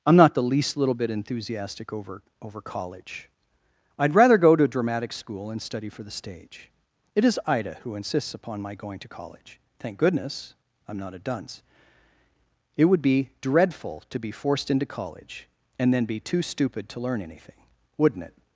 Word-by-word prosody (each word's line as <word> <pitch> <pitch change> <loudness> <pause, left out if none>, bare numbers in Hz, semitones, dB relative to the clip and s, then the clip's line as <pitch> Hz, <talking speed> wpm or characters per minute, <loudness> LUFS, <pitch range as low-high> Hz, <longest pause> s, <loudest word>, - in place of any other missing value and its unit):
I'm 150 +3 +8
not 170 -4 +10
the 125 - 0
least 135 +4 +1
little 135 -3 +2
bit 115 -1 -2
enthusiastic 110 0 -7
over 100 -2 -10 0.2
over 110 -1 -12
college. 90 -2 -10 0.7
I'd 145 +1 +2
rather 235 +1 +10
go 165 -4 +8
to 150 - +4
a 140 - +2
dramatic 115 -2 -2
school 105 -1 -9
and 110 0 -7
study 110 -2 -8
for 110 - -15
the 105 -1 -15
stage. - - -13 0.4
It 210 - +3
is 250 -4 +4
Ida 115 -7 -1
who 120 -4 -9
insists 105 +8 -3
upon 105 -3 -10
my 100 0 -9
going 100 -1 -11
to - - -15
college. - - -17 0.2
Thank - - -9
goodness, - - -1 0.3
I'm 105 - -9
not 95 -1 -9
a 95 - -14
dunce. - - -8 1.2
It 155 - +7
would 185 0 +5
be 135 -2 +2
dreadful 145 - +1
to 130 - -6
be 110 -2 -8
forced 140 +6 -2
into 140 0 +1
college - - -11 0.3
and 125 -1 +3
then 125 -2 +1
be 110 -1 -5
too 175 +9 -2
stupid 130 - -3
to - - -10
learn 125 -2 -3
anything, 80 -4 -17 0.4
wouldn't - - +2
it?" - - -20
120 Hz, 185 wpm, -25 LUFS, 105-140 Hz, 1.2 s, not